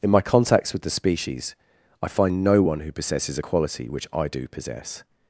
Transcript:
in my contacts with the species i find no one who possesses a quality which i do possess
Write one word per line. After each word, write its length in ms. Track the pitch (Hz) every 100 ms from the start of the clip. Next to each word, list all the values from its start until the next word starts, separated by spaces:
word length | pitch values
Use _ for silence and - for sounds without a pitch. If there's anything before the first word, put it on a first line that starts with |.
in 60 | 104
my 120 | 101
contacts 520 | - 123 120 113 -
with 80 | 92
the 80 | -
species 640 | - 92 85 - 64 - - _ _ _ _
i 60 | -
find 360 | - 95 92
no 200 | 95 101
one 180 | 92 76
who 120 | 76
possesses 460 | - - 73 - 71
a 40 |
quality 500 | - 85 76 - 60
which 180 | 67 -
i 160 | 78 76
do 180 | 65 64
possess 580 | - 67 58 - - - _